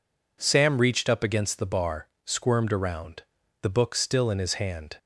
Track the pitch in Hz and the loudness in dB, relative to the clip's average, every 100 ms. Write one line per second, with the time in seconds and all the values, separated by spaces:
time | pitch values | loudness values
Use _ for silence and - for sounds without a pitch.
0 | _ _ _ _ - 143 151 135 123 120 | _ _ _ _ 2 4 4 4 2 2
1 | - 117 110 107 104 - 98 98 85 78 | 0 0 0 0 -2 -4 -4 -2 -2 -4
2 | - _ - - 127 117 110 101 92 82 | -10 _ -8 -2 2 2 2 0 -2 -4
3 | 80 82 _ _ _ _ 104 98 120 - | -10 -18 _ _ _ _ 0 2 0 -2
4 | - 131 120 98 90 - 98 85 76 - | 0 0 2 0 -2 -2 -4 -6 -12 -16